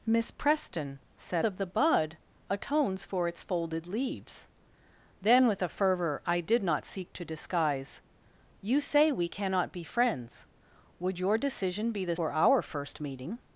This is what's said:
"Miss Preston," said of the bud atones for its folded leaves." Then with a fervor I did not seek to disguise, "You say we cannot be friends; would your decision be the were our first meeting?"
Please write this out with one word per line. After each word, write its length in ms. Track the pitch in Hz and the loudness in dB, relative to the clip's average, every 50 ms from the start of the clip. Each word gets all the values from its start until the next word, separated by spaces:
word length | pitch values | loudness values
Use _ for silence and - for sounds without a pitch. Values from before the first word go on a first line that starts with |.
| _ | _
"Miss 280 | 226 226 233 226 - | 2 0 0 0 -2
Preston," 680 | - - - 285 311 302 - - - 170 143 139 139 135 _ _ _ | -8 -2 2 2 2 2 -2 -8 -6 -6 -6 -6 -8 -12 _ _ _
said 300 | - - - - 165 160 | -20 -8 -4 0 0 0
of 140 | 214 185 190 | 0 0 -2
the 80 | 196 | -6
bud 520 | 175 - 214 269 330 294 175 156 156 165 - _ _ _ _ _ - | -4 0 2 2 4 4 2 2 0 -6 -16 _ _ _ _ _ -6
atones 540 | 196 196 - - 285 311 285 202 190 185 - | -6 -4 -2 0 0 2 2 2 0 -4 -6
for 240 | - - 185 175 170 | -4 -2 0 0 -2
its 160 | 175 - - | -2 -6 -6
folded 420 | - 190 170 170 165 160 165 165 | -2 -2 -2 0 -2 -4 -4 -4
leaves." 600 | 175 190 233 277 247 143 101 104 - - - - - _ _ _ _ - _ _ - - _ - _ _ _ | -4 -4 -4 -2 -2 -4 -6 -8 -12 -14 -14 -14 -20 _ _ _ _ -20 _ _ -20 -20 _ -20 _ _ _
Then 260 | 185 208 240 262 262 | 4 6 6 8 6
with 160 | 240 202 - | 4 4 2
a 60 | 185 170 | -2 -4
fervor 520 | - - 202 190 185 175 175 160 143 - - | 0 0 2 2 4 2 2 -2 -2 -2 -2
I 140 | - 175 180 | -2 -2 -2
did 240 | 165 160 220 240 196 | 2 2 2 2 4
not 200 | 180 156 - - | 2 0 0 -2
seek 280 | - - 190 180 - | -6 -8 -8 -8 -8
to 120 | _ - 170 | _ -10 -8
disguise, 760 | 156 160 - - - - 170 160 151 143 135 135 - - - _ _ _ _ _ - _ _ _ _ - - | -6 -8 -8 -6 -2 0 2 2 2 0 0 -4 -8 -14 -20 _ _ _ _ _ -20 _ _ _ _ -20 -10
"You 200 | - 202 247 294 | -2 0 0 0
say 320 | - - - 294 311 320 | 0 2 4 4 4 4
we 160 | 269 180 175 175 | 4 0 -2 -2
cannot 420 | - - 202 190 190 185 165 - | -2 -4 -2 0 0 0 0 -2
be 140 | - 180 165 | -4 -10 -10
friends; 640 | - - - 247 247 170 127 117 117 - - - _ _ _ _ _ _ - _ _ _ _ | -4 0 0 2 2 0 -2 -6 -10 -14 -18 -20 _ _ _ _ _ _ -20 _ _ _ _
would 220 | 175 185 185 170 | -2 -2 -2 0
your 180 | 180 190 214 226 | 0 2 2 2
decision 540 | 262 277 - - 196 185 175 202 220 233 | 0 -2 -2 -2 -2 -2 -2 0 -2 -2
be 120 | 214 202 185 | -2 -2 -2
the 120 | 170 170 | -2 0
were 160 | 170 165 135 131 | 0 0 0 2
our 280 | 156 165 214 277 220 | 4 4 6 4 4
first 400 | - - - 147 143 - - - | 2 -2 -6 -6 -6 -6 -8 -8
meeting?" 400 | 151 143 135 123 127 156 226 240 - _ _ | -6 -6 -6 -6 -6 -8 -8 -10 -12 _ _